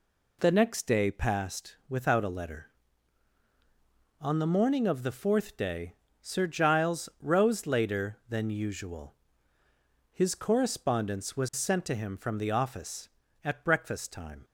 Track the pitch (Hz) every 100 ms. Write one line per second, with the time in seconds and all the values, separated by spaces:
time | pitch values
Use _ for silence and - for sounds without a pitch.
0 | _ _ _ _ 175 185 233 - - 110
1 | 101 - 117 101 95 - - - _ 131
2 | 131 117 101 90 82 78 - _ _ _
3 | _ _ _ _ _ _ _ _ _ _
4 | _ _ 143 156 160 185 240 277 214 139
5 | 127 - 202 208 202 - 98 85 85 -
6 | _ _ - - 180 160 156 160 165 170
7 | - _ 143 175 220 214 156 123 110 101
8 | 101 110 - 113 110 104 107 98 92 82
9 | 73 _ _ _ _ _ _ _ _ _
10 | _ - 185 - - 233 247 - - 117
11 | 104 101 - - 127 - - 185 - 117
12 | 107 98 120 107 107 110 131 92 87 -
13 | - _ _ _ 151 - - 156 - 101
14 | - - 78 73 67